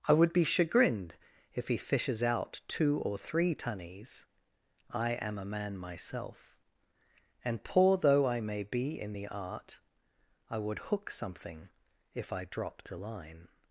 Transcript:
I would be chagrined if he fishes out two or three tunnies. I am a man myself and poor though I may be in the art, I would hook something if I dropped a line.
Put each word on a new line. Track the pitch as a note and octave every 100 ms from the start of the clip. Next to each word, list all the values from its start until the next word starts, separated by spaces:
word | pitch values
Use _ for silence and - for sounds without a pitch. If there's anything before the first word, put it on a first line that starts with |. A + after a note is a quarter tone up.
| -
I |
would | D#3 E3+
be | F3
chagrined | D#3+ - E3 A#3+ A3+ G#2+ E2+ - - _ _
if | - -
he | A#2
fishes | - C3 - A2+
out | A#2+ A#2 - - -
two | - D3+ D3
or | G#2 G2+
three | - D#3+ F3
tunnies. | - - G2+ F2 F#2+ A#2 - - _ _ _ _ _ _
I | A#2 A#2
am | A#2+ G#2 G#2
a |
man | G2 G#2 G#2 G2
myself | F2+ F2 - B2 G#2 - - _ _ _ _ _ _ _ _ _
and | B2 A#2
poor | - F#3 F#3 F#3+
though | D3+ C#3+ C3+
I | A#2+
may | G#2+ G#2
be | G#2 B2 C3+ D#3+
in | G#2
the | G2+ G2+
art, | G#2 F#2 G#2 - - _ _ _ _ _ _ _
I | A2+
would | G#2 G#2+
hook | - G3+ -
something | - G2+ E2+ E2+ D#2+ F#2+ _ _ _ _
if | B2 -
I | F#2+
dropped | F#2 - F#2 - -
a |
line. | F2+ G#2 G#2+ D#2+ D#2+ F2 _ _